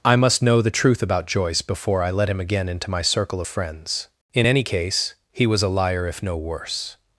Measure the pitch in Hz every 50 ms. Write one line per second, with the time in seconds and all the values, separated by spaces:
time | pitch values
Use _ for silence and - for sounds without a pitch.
0 | _ 120 123 123 127 127 - - 127 120 120 117 107 110 - - - 135 120 -
1 | 113 95 95 90 87 - - 101 92 85 82 - - - 98 - - 110 98 92
2 | 87 90 92 101 104 98 98 95 92 87 104 98 95 90 87 87 - 98 92 87
3 | 85 - - 110 101 - - 92 85 - - 101 92 80 78 80 80 - - -
4 | - _ _ _ _ _ - 127 113 117 131 139 120 - - 90 85 92 - -
5 | - - - _ _ _ _ - 127 113 110 104 107 95 92 98 92 92 92 90
6 | 90 87 82 - - 95 87 82 78 82 82 - - - - - - - - _
7 | _ _ _